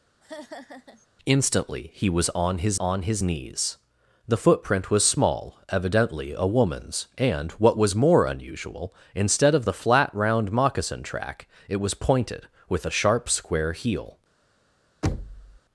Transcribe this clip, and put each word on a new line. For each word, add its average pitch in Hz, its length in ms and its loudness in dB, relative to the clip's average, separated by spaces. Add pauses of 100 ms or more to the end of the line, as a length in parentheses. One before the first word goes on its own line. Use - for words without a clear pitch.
(1300)
Instantly 90 680 0
he 107 140 -2
was 85 220 2
on 90 280 0
his 98 200 -2
on 92 260 -2
his 101 200 -2
knees. 80 560 -4 (500)
The 113 100 2
footprint - 520 2
was 104 160 4
small, - 540 0 (100)
evidently 87 640 0
a 92 140 0
woman's, 101 600 0 (100)
and, 82 360 -2
what 110 240 4
was 104 180 4
more 131 300 6
unusual, 67 680 -8 (200)
instead 120 380 2
of 131 140 0
the 95 80 0
flat, 127 420 2
round 107 380 0
moccasin 113 500 -2
track, - 460 -10 (200)
it 101 80 -2
was 98 180 -2
pointed, - 520 0 (220)
with 92 160 -2
a 80 60 -4
sharp, 110 380 0
square 80 440 -2
heel. 82 460 -6 (1600)